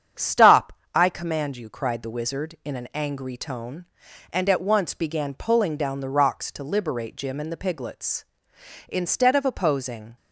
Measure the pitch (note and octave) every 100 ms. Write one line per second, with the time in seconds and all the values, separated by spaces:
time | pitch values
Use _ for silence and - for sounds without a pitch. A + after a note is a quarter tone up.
0 | _ - - - A3 C#3+ - - _ E3
1 | F3+ - E3+ D#3+ D3 B2 A2+ - C3 A#2
2 | A#2 A#2 A#2 C#3 D#3 - D3+ C3 B2 D3+
3 | D3 C#3 C3 B2 - B2 A#2+ D3+ F3 _
4 | - - - F3+ F#3 F#3 F#3+ G#3+ E3+ -
5 | D#3 D#3+ C#3+ C3+ - A#3 F#3 D3 C#3+ C#3
6 | C3+ C#3+ C#3 - - - C#3 G3+ E3 A#2+
7 | A#2 - C3+ C#3 D#3+ E3 F#3+ D#3 A#2 -
8 | - - - _ _ _ - - - F#3
9 | F3+ - B3 C#4 C4 - F3 C#3 B2+ A2+
10 | A2 A#2 _